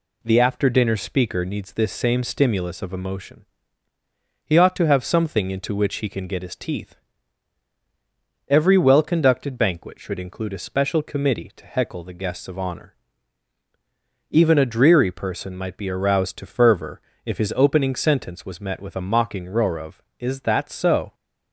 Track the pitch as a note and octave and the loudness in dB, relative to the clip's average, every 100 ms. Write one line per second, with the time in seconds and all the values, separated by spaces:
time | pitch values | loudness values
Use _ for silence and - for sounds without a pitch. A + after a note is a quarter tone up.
0 | _ _ A2+ A2+ B2+ - C3+ B2 A#2 G#2+ | _ _ 2 4 4 2 2 4 2 0
1 | - C3+ A#2+ F2+ F2+ G#2 G2+ - G#2+ - | -2 -2 0 -2 -2 -6 -6 -2 -2 0
2 | B2 B2 B2 - C3+ G2+ F2+ - F#2+ F#2 | -2 -2 -4 0 0 0 -4 -6 -8 -6
3 | F#2+ F#2+ - F2 _ _ _ _ _ _ | -6 -8 -10 -20 _ _ _ _ _ _
4 | _ _ _ _ _ D#3 F#3 - D#3+ C#3 | _ _ _ _ _ 4 4 2 2 2
5 | - E3+ E3 G#2+ F#2+ F#2+ - G2+ G2+ - | 2 0 0 -2 -2 -6 -4 -2 -2 -2
6 | G#2 G2 F#2 F#2 F2+ - - C3+ - _ | -6 -6 -6 -6 -8 -10 -6 -6 -8 _
7 | _ _ _ _ _ _ _ _ _ _ | _ _ _ _ _ _ _ _ _ _
8 | _ _ _ _ _ C#3+ E3 F#3+ C3 C#3 | _ _ _ _ _ 2 6 4 6 4
9 | D#3 E3+ C#3 B2 C#3+ B2+ G#2 E2+ - - | 4 2 2 2 -4 0 0 0 -12 -18
10 | - F#2 F2+ - A2 F#2+ - - C#3 D#3+ | -8 -6 -6 -6 -6 -6 -4 -2 0 -2
11 | - C#3 C#3 B2 - - - - B2 F#2 | -2 -2 -2 -2 -6 -18 -6 -4 -4 -6
12 | F2 F2+ F#2 F2 - F2+ F#2 E2+ - _ | -12 -8 -8 -6 -10 -6 -6 -6 -14 _
13 | _ _ _ _ _ _ _ _ _ _ | _ _ _ _ _ _ _ _ _ _
14 | _ _ _ D#3 D#3+ D#3 C3 A2 C#3+ E3+ | _ _ _ 2 4 4 2 4 6 6
15 | G2 - F#2+ F2 G2 F#2 F#2+ - G2 F#2 | 2 -2 -8 -8 -10 -8 -8 -6 -6 -2
16 | G2 G2 F#2 - G2+ - A#2+ F#2 D#2 - | 2 2 0 -8 -14 2 4 4 -2 -14
17 | _ _ - G2+ G#2 G#2 C#3 D3+ C3+ C3 | _ _ -8 -4 -2 2 2 2 0 -2
18 | D#3 C#3 - F2 - F2 G2 F#2 F#2+ F#2+ | 0 0 -4 -12 -12 -8 -8 -8 -8 -6
19 | F#2 A2+ A#2 G2 F2+ G#2+ G2+ E2 D#2+ - | -2 0 0 -6 -4 -2 -2 -2 -8 -16
20 | _ _ B2 C3+ - A2+ - - F3 A#2+ | _ _ -8 -4 -2 -2 -2 -4 0 0
21 | F2 _ _ _ _ | -2 _ _ _ _